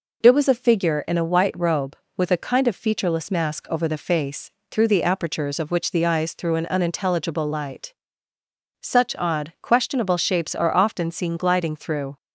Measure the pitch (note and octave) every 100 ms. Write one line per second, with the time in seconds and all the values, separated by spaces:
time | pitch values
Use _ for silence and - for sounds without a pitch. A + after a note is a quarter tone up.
0 | _ _ A#3 C4 C#4 B3 - G#3+ E3+ D3+
1 | - E3+ E3 F3 G3 F3 F3 D3+ C#3 -
2 | _ - F3+ F3 - B3+ B3+ - G#3+ -
3 | F#3 E3 - F3+ D#3 D3+ - D#3 D#3+ D3+
4 | - E3+ C#3+ - - _ _ - A3 G3
5 | E3+ F#3+ E3 - C#3+ C#3+ D#3 F3 - E3+
6 | E3+ D#3+ D#3+ - E3+ E3 E3 F#3 E3+ -
7 | F#3+ F3 E3 D#3 D3+ D#3 C#3+ - - _
8 | _ _ _ _ _ _ _ _ - B3
9 | B3 - F3 D#3 D3+ _ - B3 - C4+
10 | F#3+ F3 - F3 D#3+ - E3 F3 G#3+ -
11 | E3 - E3+ E3 F3+ F3+ E3 D#3 - D3+
12 | C#3 C#3+ _